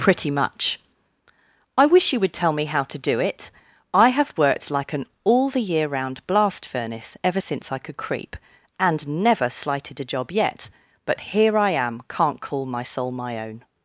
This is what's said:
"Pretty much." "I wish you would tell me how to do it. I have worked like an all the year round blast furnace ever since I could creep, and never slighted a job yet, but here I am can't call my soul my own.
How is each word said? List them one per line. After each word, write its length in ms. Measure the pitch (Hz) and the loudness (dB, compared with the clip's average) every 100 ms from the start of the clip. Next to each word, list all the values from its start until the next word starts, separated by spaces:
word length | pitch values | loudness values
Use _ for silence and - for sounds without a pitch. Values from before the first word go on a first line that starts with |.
"Pretty 300 | - 175 151 | 4 2 0
much." 480 | 143 131 - - - _ _ _ _ _ _ _ _ _ - | -2 -2 -2 -4 -4 _ _ _ _ _ _ _ _ _ 2
"I 80 | |
wish 260 | 294 359 - | 6 6 6
you 80 | 247 | 2
would 120 | 190 | 0
tell 200 | - 170 | 0 0
me 120 | 151 | 0
how 160 | 151 151 | 0 -2
to 160 | 135 143 | -2 -4
do 220 | 143 120 | -2 0
it. 320 | 170 - - _ _ _ _ | 0 -4 -12 _ _ _ _
I 160 | 185 240 | 4 6
have 260 | 254 285 | 4 -2
worked 360 | - 143 - - | 2 2 2 -2
like 220 | 139 139 | -4 -2
an 120 | 143 131 _ | -6 -6 _
all 280 | 196 247 269 | 2 4 2
the 100 | 254 | -2
year 260 | 202 160 151 | 0 0 0
round 400 | 135 131 135 | -2 -4 -8
blast 400 | - 196 208 - | 0 2 2 -2
furnace 520 | - 127 113 113 - - | -4 -6 -4 -6 -10 -4
ever 200 | 185 185 | -2 -2
since 320 | - 139 - | -4 -6 -6
I 80 | 135 | -8
could 160 | - 143 | -8 -12
creep, 400 | - 127 - - _ _ _ - | -6 -6 -6 -16 _ _ _ -2
and 460 | 185 156 143 151 | 0 0 -2 0
never 260 | 226 226 127 | 2 2 0
slighted 500 | - 147 139 - 127 | -2 -2 -4 -6 -10
a 40 | |
job 260 | 127 131 127 | -6 -4 -2
yet, 400 | 190 170 - - _ _ _ | 0 0 -2 -14 _ _ _
but 280 | - - - | -4 -4 -2
here 240 | 202 220 214 | 2 4 4
I 140 | 202 | 2
am 320 | 151 120 117 - | 0 -2 -6 -10
can't 320 | - 156 - | 0 0 0
call 260 | - 139 131 | -6 -6 -4
my 180 | 120 | -4
soul 280 | 123 - 127 | -4 -4 -4
my 300 | 127 123 117 | -4 -6 -6
own. 240 | 110 113 _ _ | -8 -12 _ _